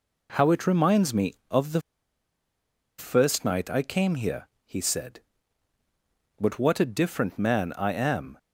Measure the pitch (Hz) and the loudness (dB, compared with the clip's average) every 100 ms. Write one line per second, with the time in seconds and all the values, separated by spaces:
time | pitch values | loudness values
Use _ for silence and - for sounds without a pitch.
0 | _ _ _ - 147 165 - 180 160 208 | _ _ _ 2 2 4 2 4 4 4
1 | 170 110 95 - _ 127 147 160 - _ | 2 0 -2 -4 _ -2 0 -4 -6 _
2 | _ _ _ _ _ _ _ _ _ - | _ _ _ _ _ _ _ _ _ -20
3 | - 127 143 - 110 90 - 123 - 185 | 0 2 4 0 0 -2 -2 -4 -2 0
4 | 190 147 104 69 - _ _ 92 - 90 | 0 0 -2 -4 -12 _ _ -6 -4 -4
5 | - - _ _ _ _ _ _ _ _ | -8 -18 _ _ _ _ _ _ _ _
6 | _ _ _ _ 104 - 135 170 151 107 | _ _ _ _ -2 0 0 2 -2 0
7 | 170 - 101 - 104 120 87 - 101 90 | -2 -2 -4 0 0 0 0 -4 -4 -2
8 | 139 131 - - _ | -2 -2 -6 -18 _